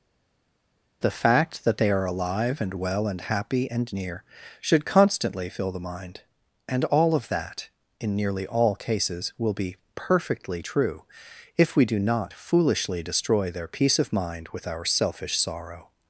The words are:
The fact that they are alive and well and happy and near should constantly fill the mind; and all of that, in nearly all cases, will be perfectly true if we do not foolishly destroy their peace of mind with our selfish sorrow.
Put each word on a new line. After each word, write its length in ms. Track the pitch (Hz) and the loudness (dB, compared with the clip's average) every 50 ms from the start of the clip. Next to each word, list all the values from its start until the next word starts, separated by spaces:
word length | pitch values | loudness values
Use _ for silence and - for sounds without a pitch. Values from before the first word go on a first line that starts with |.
| _ _ _ _ _ _ _ _ _ _ _ _ _ _ _ _ _ _ _ _ | _ _ _ _ _ _ _ _ _ _ _ _ _ _ _ _ _ _ _ _
The 80 | - 107 | 0 0
fact 540 | - - - 117 120 139 165 - - - - | 0 4 2 4 4 4 2 0 -6 -2 0
that 140 | 117 110 - | 0 2 2
they 120 | 113 101 | 2 2
are 140 | 101 95 95 | 2 2 0
alive 560 | 90 90 92 90 87 92 104 117 123 139 - | 0 -2 -2 0 0 0 0 0 0 0 -2
and 140 | 110 92 95 | -2 -4 -2
well 340 | 90 92 92 95 104 107 107 | -2 -2 -2 0 0 0 -2
and 140 | 95 90 | -4 -4
happy 460 | - - 113 101 101 _ 131 127 131 - | -2 -2 -2 -2 0 _ 0 -2 0 0
and 240 | 120 117 120 - | -2 -2 -2 -2
near 320 | 101 98 92 90 85 87 - _ - - - - - - | -4 -6 -4 -6 -8 -10 -12 _ -20 -20 -20 -20 -20 -10
should 240 | - - 165 151 - | 0 2 2 2 2
constantly 640 | - - 190 202 196 - - - 104 - 95 92 90 | 4 6 6 6 6 4 -2 -2 -2 -2 -2 -6 -6
fill 240 | - - 98 95 | -4 -2 -2 -2
the 80 | 92 90 | -2 -4
mind; 400 | 87 90 87 90 95 90 92 - _ _ _ _ _ _ _ _ _ - | -6 -6 -8 -8 -10 -12 -12 -16 _ _ _ _ _ _ _ _ _ -4
and 160 | 131 127 147 | 0 0 2
all 300 | - - 151 165 165 160 | 4 4 4 4 4 2
of 140 | 139 - - | 0 0 -2
that, 420 | 104 85 82 - - - - - _ _ _ _ _ _ | -4 -4 -4 -6 -12 -14 -14 -14 _ _ _ _ _ _
in 160 | 113 107 101 | -2 0 0
nearly 320 | 101 104 101 98 95 95 | 2 0 0 0 -2 -4
all 280 | - 117 117 117 110 98 | -2 2 2 4 2 2
cases, 580 | _ - - 113 98 - - 90 87 90 - _ - | _ -2 -2 -2 -2 -2 -4 -4 -6 -8 -10 _ -2
will 160 | 117 110 101 | -2 -2 0
be 220 | - 98 92 92 _ _ _ _ | -2 -4 -4 -6 _ _ _ _
perfectly 680 | - - - 185 180 - - 165 - - - 92 | -14 0 0 0 0 2 -2 -6 -4 -4 -8 -8
true 460 | 87 85 - - 143 131 92 78 - - _ - - - - - - - - _ | -6 -8 -2 0 0 0 0 -2 -8 -16 _ -20 -20 -20 -20 -20 -20 -20 -6 _
if 200 | - 170 - - | 2 2 4 6
we 100 | 151 131 | 4 4
do 140 | 107 113 101 | 4 4 0
not 340 | 98 110 117 113 95 82 | 2 2 0 0 -2 -6
foolishly 680 | - - - - - 175 170 143 101 - - - 92 87 | -10 -18 -4 2 2 4 4 4 2 0 -2 -4 -4 -4
destroy 500 | 82 90 - - - - 113 104 98 90 | -4 -4 -4 -4 0 2 2 2 2 -2
their 160 | 87 90 85 - | -4 -6 -8 -8
peace 300 | - - 139 139 - - | 0 2 2 2 4 2
of 160 | 139 - - | 0 0 0
mind 340 | 101 90 85 85 85 80 - - | -2 -2 -2 -6 -8 -10 -10 -12
with 120 | 90 - | -8 -6
our 200 | 90 82 85 85 | -6 -6 -4 -4
selfish 520 | - - - 110 92 - - 117 - - - | -2 0 0 0 0 -2 -6 -6 -4 -2 -2
sorrow. 520 | - 95 82 85 85 85 85 87 - _ _ _ _ | -2 -4 -6 -8 -10 -12 -14 -16 -18 _ _ _ _